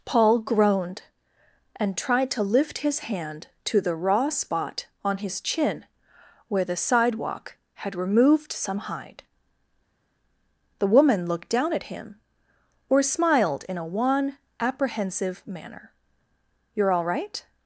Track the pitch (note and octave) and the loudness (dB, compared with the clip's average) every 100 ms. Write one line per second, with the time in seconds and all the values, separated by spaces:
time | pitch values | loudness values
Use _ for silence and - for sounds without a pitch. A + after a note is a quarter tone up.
0 | - A#3+ G#3+ A#3 A3 G#3+ G#3 G3 F3 F#3+ | 2 4 6 4 2 4 4 2 -2 -10
1 | _ _ _ _ _ _ _ - G3+ F#3 | _ _ _ _ _ _ _ -4 -4 -4
2 | - B3 C4 B3 G3 A#3 D4+ - D4 C#4+ | 0 0 0 -2 2 2 2 -2 -4 -4
3 | - F#3+ D#3 D3+ - _ - G#3 F3 D#3+ | -6 -6 -6 -10 -16 _ 0 0 0 -2
4 | F#3 G#3 C#4+ - - E3 D3+ - - _ | 2 2 0 -4 -4 -4 -4 -8 -14 _
5 | G3 G3 G3+ - - - C4+ D3+ - _ | -4 -4 -6 -6 -6 -2 -2 -2 -12 _
6 | _ _ - _ _ G3 F3+ F3+ - A#3+ | _ _ -20 _ _ -2 -2 -4 0 2
7 | A#3+ A3 D3+ D3 - - _ - G3 F3+ | 2 -2 -6 -8 -14 -20 _ -12 -8 -4
8 | F#3 G#3 C4+ D4+ - - - G3+ G3 D#3 | 2 4 6 4 0 -8 -6 -6 -8 -10
9 | - - _ _ _ _ _ _ _ _ | -12 -20 _ _ _ _ _ _ _ _
10 | _ _ _ _ _ _ _ _ G3 A#3 | _ _ _ _ _ _ _ _ 4 6
11 | D4+ G3+ F3 E3+ - A#3 D#4+ F4 - - | 6 2 0 -4 -2 -2 0 -4 -6 -12
12 | - G3+ _ _ _ _ _ _ _ C4+ | -14 -20 _ _ _ _ _ _ _ 2
13 | C4+ - E4+ C#4+ F3+ C#3 - F3+ E3 F#3+ | 2 0 2 4 4 0 -6 -8 -6 -2
14 | B3+ C#4 C#4 C#4 _ _ A#3+ C4 C4 - | 0 0 -2 -6 _ _ -6 -2 -4 -2
15 | F#3+ - F#3 F#3 - F3 - - G#3+ _ | -4 -2 -6 -6 -12 -12 -12 -18 -20 _
16 | _ _ _ _ _ _ _ - G3 F3 | _ _ _ _ _ _ _ 0 2 2
17 | E3+ G3 G#4 - _ _ | 0 -4 -4 -12 _ _